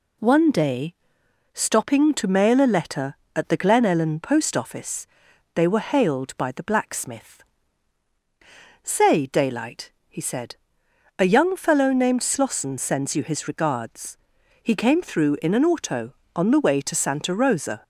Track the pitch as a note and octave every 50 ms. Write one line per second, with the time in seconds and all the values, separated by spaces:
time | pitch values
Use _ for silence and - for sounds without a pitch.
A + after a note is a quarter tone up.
0 | _ _ _ _ G#3+ A3 C4+ D#4 E4 D#4 - F3+ D#3 C#3+ B2+ A#2+ C#3+ F3 _ _
1 | _ _ _ _ _ _ _ _ _ _ _ - - - - A3 G#3+ - - C#4
2 | D4 D4+ C#4 - - F#3+ F#3+ G3 G3+ A3 A#3+ C4 C#4 B3+ G#3 E3+ D3+ - - -
3 | C3+ C#3 - _ _ _ _ E3 - _ E3+ - - F#3 A3 B3+ B3 G3+ F3 E3
4 | D#3+ D#3+ D#3 D#3+ - - C#4+ D#4 - - - C3 A2+ - - B2 - - - -
5 | - _ _ _ _ _ _ _ _ _ _ F3 E3+ E3+ G3+ A3 - - - C#4+
6 | A#3+ E3 C#3 C3 C3 - - - C#3+ B2+ B2+ - F3 - G#3 G#3+ - _ - -
7 | - - A#2 A2+ - - - _ - _ _ _ _ _ _ _ _ _ _ _
8 | _ _ _ _ _ _ _ _ _ - - - - - _ _ _ - - -
9 | G#4 G4+ C#4 E3+ C3+ - - D#3+ C#3 C3 A#2+ A#2 A2+ A#2+ - - - - _ _
10 | _ _ _ E3+ - - - C3 A#2+ - - _ _ _ _ _ _ _ _ _
11 | _ _ _ - F#3+ F#3 F#3+ C4 E4 F#4 F#4+ - - E4+ D#4 C#4 C4+ C4+ C4 B3+
12 | B3+ B3 B3+ B3 - - - - C4+ B3+ - - D3+ C3+ C3+ B2+ - - D#3 C#3
13 | C#3 C3 - D#3 C3 - D3+ - - - - - E3 D#3 C3 A#2+ A#2 - _ -
14 | - - - _ _ _ _ _ _ _ _ _ _ - A3 - G#3 A#3+ D4+ F4
15 | F4 - - F3 D#3 D3 D3 - - D#3+ G3 A#3+ D4 F4 E4+ - - - D3+ A#2+
16 | A2+ B2+ _ _ _ _ _ F3 E3+ A3 C4+ D#4 C4+ D#3+ C#3 C#3 - - E3 -
17 | - C#3+ C#3 D3 - - F3+ G3+ C4 C#4 A3 D3+ - - G#2+ G#2+ _